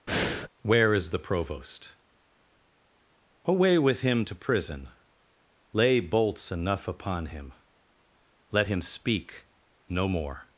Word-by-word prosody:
Where 110 0 +6
is 90 -5 0
the - - -2
provost? - - -6 1.5
Away 180 0 +5
with 135 -3 +3
him 120 -4 +2
to - - -8
prison! 70 -3 -3 0.8
lay 120 +3 +5
bolts 110 -5 0
enough 95 +3 -3
upon 90 -4 -5
him: 75 -4 -13 1.0
let 105 0 +3
him 100 -3 -2
speak 85 - -3 0.4
no 95 +2 -1
more. 75 -7 -5
100 Hz, 110 wpm, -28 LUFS, 85-115 Hz, 1.5 s, Where